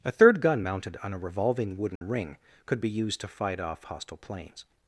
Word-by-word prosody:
A - - -2
third 225 -3 +9
gun 155 - +3
mounted 95 +1 -5
on 100 - -6
a 95 - -8
revolving 100 +3 -2
wooden 95 -4 -6
ring 105 -12 -4 0.3
could 135 - -1
be 115 0 -1
used 110 -1 -2
to 105 - -7
fight 95 -1 -4
off 80 -3 -7
hostile - - -11
planes. - - -13
100 Hz, 210 wpm, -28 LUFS, 95-115 Hz, 0.3 s, third